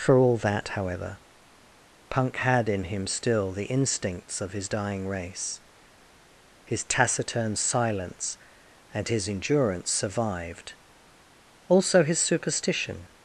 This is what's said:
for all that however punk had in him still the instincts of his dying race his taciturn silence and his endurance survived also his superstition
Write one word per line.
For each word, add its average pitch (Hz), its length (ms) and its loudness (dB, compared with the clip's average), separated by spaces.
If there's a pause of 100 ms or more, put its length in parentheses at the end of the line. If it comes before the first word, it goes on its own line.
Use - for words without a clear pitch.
for 135 160 6
all 127 200 6
that 107 320 0
however 92 500 -6 (880)
punk 131 280 0
had 123 340 2
in 98 160 0
him 95 200 -4
still 101 460 0
the 98 140 -4
instincts 120 760 -2
of 92 120 -6
his 101 180 -6
dying 101 400 -2
race 95 540 -6 (1040)
his - 180 -4
taciturn 113 720 0
silence 107 800 -2 (580)
and 104 140 -2
his 107 220 -2
endurance 101 600 0
survived 95 840 -4 (960)
also 185 340 6
his 160 160 2
superstition - 880 -2 (160)